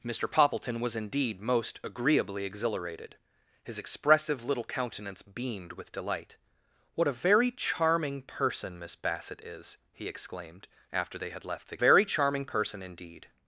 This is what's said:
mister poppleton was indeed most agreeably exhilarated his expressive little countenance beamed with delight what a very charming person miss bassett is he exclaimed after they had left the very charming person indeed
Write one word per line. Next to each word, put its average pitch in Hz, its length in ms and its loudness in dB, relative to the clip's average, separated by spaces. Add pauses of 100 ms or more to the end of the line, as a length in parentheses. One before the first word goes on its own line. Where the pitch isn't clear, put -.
mister 113 240 -2
poppleton 123 520 4
was 117 160 0
indeed 110 460 -2
most 117 420 0
agreeably 110 640 0
exhilarated 98 680 -4 (480)
his 110 140 -6
expressive 143 640 4
little 123 200 0
countenance 110 580 -4
beamed 101 520 -6
with 90 180 -12
delight 92 460 -4 (580)
what 165 120 4
a 123 140 -2
very 220 300 4
charming 160 720 0
person 101 560 -2
miss 85 160 -4
bassett - 500 -4
is 85 320 -8 (160)
he 107 140 -8
exclaimed 87 600 -6 (240)
after 90 280 -2
they 90 100 -6
had 87 160 -12
left 87 240 -8
the 85 100 -10
very 151 240 8
charming 139 400 0
person 104 380 -2
indeed 87 460 -14 (200)